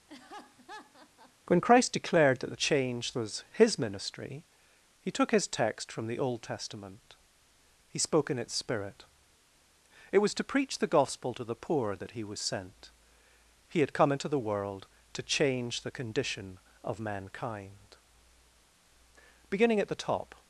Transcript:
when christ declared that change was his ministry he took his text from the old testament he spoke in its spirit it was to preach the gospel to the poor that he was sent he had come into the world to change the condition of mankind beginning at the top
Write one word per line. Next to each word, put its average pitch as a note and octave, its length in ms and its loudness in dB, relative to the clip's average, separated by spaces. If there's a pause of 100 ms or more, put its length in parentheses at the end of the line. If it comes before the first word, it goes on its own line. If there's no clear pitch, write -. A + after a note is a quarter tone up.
(1500)
when F3 140 4
christ - 320 6
declared C#3+ 460 4
that - 180 -8
change B2+ 640 -2
was A2+ 280 -6 (100)
his A3 240 6
ministry A#2 680 -6 (580)
he F#3+ 80 -4
took C4 220 2
his G#3 160 2
text - 420 -2
from A2+ 160 -8
the A#2 140 -4
old B2 220 -2
testament G2+ 760 -12 (760)
he - 80 -10
spoke - 320 2
in C3+ 80 -2
its A#2 160 -6
spirit G2+ 520 -6 (1040)
it F#3+ 60 4
was G#3 160 4
to G3 100 -4
preach - 360 -2
the G3+ 140 0
gospel C3+ 420 2
to A#2 100 -8
the A2+ 100 -4
poor A#2 400 -2
that F#2+ 160 -12
he A2+ 140 -8
was G2+ 160 -8
sent G2+ 480 -8 (800)
he F3 100 2
had C3+ 140 4
come D3 180 6
into C#3 160 -2
the D3 100 0
world G2+ 480 -2 (280)
to - 80 -8
change B2+ 600 0
the B2 100 -8
condition A2 680 -6 (240)
of A2+ 160 -6
mankind G2+ 1000 -8 (1500)
beginning G#3+ 320 4
at F#3 80 0
the D3+ 80 -2
top - 380 -4 (160)